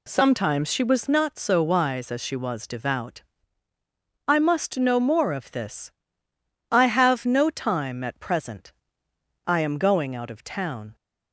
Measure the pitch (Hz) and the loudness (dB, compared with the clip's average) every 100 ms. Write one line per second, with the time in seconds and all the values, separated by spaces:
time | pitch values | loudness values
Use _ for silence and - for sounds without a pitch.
0 | - - 269 254 190 143 151 - 240 262 | -4 2 4 4 2 0 -2 -2 0 0
1 | - 302 311 - - 180 160 180 147 131 | 2 0 0 -6 0 2 2 2 0 -2
2 | 123 120 - 131 127 113 - 117 139 131 | -6 -8 -6 -6 -4 -6 -8 -6 -4 -4
3 | 117 - _ _ _ _ _ _ _ _ | -6 -14 _ _ _ _ _ _ _ _
4 | _ _ - 302 311 330 - 254 254 247 | _ _ 0 2 4 2 -2 0 2 2
5 | 247 330 233 143 - 127 107 - - _ | 2 2 0 -2 -6 -8 -8 -10 -18 _
6 | _ _ _ _ _ _ _ 240 254 220 | _ _ _ _ _ _ _ 4 4 4
7 | 254 247 247 262 311 - 233 170 135 123 | 4 2 0 2 2 0 -2 0 -2 -4
8 | 127 - - 170 - 101 - _ _ _ | -6 -8 -2 -2 -2 -12 -14 _ _ _
9 | _ _ _ _ - 170 151 147 190 190 | _ _ _ _ -2 0 0 0 2 2
10 | 135 123 117 110 - - 180 117 107 - | 0 -6 -8 -12 -10 -8 -6 -8 -12 -18
11 | _ _ _ | _ _ _